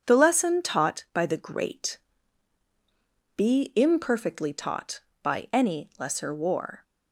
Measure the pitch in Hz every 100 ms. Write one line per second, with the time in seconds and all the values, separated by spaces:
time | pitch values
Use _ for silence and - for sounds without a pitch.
0 | - 247 311 330 349 349 - 180 151 -
1 | - 175 170 160 - - - - - -
2 | _ _ _ _ _ _ _ _ _ _
3 | _ _ _ - 214 262 277 208 294 330
4 | - 233 170 - 151 147 - - - -
5 | _ _ 147 127 - 247 240 156 - _
6 | 143 - 143 151 165 170 - - _ _
7 | _